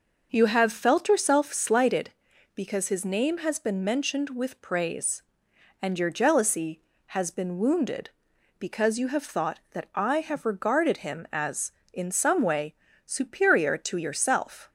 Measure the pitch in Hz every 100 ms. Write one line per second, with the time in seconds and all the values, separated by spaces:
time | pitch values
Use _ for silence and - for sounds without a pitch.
0 | _ _ _ 226 226 233 226 226 240 330
1 | - 403 - 285 285 - - 226 254 170
2 | - _ _ _ _ - 190 196 - 185
3 | 185 196 277 339 320 285 220 190 190 262
4 | 277 277 285 254 254 - - 175 170 127
5 | - - _ _ _ _ _ _ 190 180
6 | 175 - 277 311 214 170 160 156 _ _
7 | _ 196 175 - 180 175 233 339 240 -
8 | - _ _ _ _ _ 185 - 220 220
9 | 254 294 285 175 160 - _ - - -
10 | 214 302 320 294 226 190 208 277 330 175
11 | 151 151 - 156 147 - - _ _ -
12 | 180 - 285 359 196 151 151 _ _ _
13 | - - 262 - 392 302 147 160 - 175
14 | 156 - - 247 - - -